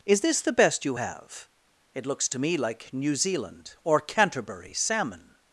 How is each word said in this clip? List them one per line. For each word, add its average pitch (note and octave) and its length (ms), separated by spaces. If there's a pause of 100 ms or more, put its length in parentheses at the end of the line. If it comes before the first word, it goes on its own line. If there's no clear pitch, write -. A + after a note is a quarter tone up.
Is G3+ 160
this D#4+ 200
the D4 120
best G3+ 300
you C3 140
have? F#2 540 (440)
It B2 120
looks C3 240
to C3 100
me D#3 160
like A#2 380
New C#3 220
Zealand A2+ 680
or D3+ 160
Canterbury A2 760
salmon! - 600 (180)